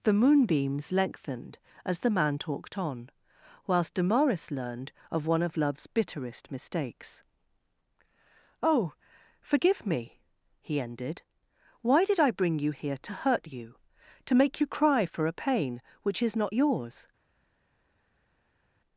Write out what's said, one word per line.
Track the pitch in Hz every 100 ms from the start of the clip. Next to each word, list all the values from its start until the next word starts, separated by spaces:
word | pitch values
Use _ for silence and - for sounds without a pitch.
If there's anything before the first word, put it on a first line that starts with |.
The | 226
moonbeams | 202 254 294 226 151 139 139 -
lengthened | 185 190 - - 123 - - _ -
as | - 170
the | 240
man | 202 151 143
talked | - 143 -
on, | 208 170 123 120 _ _ _ - - -
whilst | 180 165
Damaris | - 175 233 302 180 -
learned | 139 123 120 135 _ -
of | 160 156
one | 165
of | 170 -
love's | 147 143
bitterest | - - 208 151 127 - -
mistakes. | 135 - 170 139 - - - _ _ _ _ _ _ _ _ _ _ _ _ _ _
"Oh, | 311 294 170 - _ - _ _
forgive | - 285 359 403
me!" | 202 143 117 _ _ _ _ _
he | - 147
ended. | 120 120 127 170 _ _ _ _ _ _
"Why | 226 285
did | 381 381
I | 285
bring | - 180 156
you | 147
here | 143 147 135
to | -
hurt | 202 269 247 151
you, | 131 113 - _ _ - - -
to |
make | 247 277 -
you | 294
cry | - 302 269 180
for | -
a | 156
pain | - - 247 131 120 _ _
which | 202 185
is | 233 220
not | 214
yours? | 220 294 185 117 - - _ _ _ _ _ _ _ _ _ _ _ _ _ _ _ _ _ _